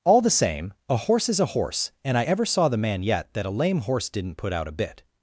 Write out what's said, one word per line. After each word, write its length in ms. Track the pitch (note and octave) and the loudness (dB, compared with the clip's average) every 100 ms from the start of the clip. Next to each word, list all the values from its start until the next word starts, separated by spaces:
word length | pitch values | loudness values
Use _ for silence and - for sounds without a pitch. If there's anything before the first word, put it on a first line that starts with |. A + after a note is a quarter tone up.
All 180 | F3 A#3 | 6 6
the 100 | A3+ | 6
same, 420 | - G2+ D2+ F#2 - - | 2 0 -2 -8 -12 -2
a 80 | A#2+ | -2
horse 320 | - A3+ - | 2 0 2
is 100 | G3 | 0
a 80 | D#3+ | 0
horse, 440 | A#2+ D#2 - - _ | 0 -2 -4 -8 _
and 140 | C3+ B2 | -2 0
I 60 | |
ever 260 | C3 F#3+ A3+ | 2 0 0
saw 220 | - D#3+ | 2 2
the 80 | A#2 | 2
man 260 | A2 F#2+ | 0 0
yet 300 | G2 F#2+ - | 0 -2 -2
that 140 | G#2+ F#2+ | -6 -4
a 40 | |
lame 300 | G2+ F3 F#3 | 0 0 0
horse 280 | G#2+ B2+ - | 0 -4 -2
didn't 280 | G#2+ F#2 E2+ | -6 -6 -6
put 160 | G2+ | -4
out 160 | F2 D#2 | -4 -4
a 40 | |
bit. 300 | D#2 G2+ - _ _ | -4 -6 -6 _ _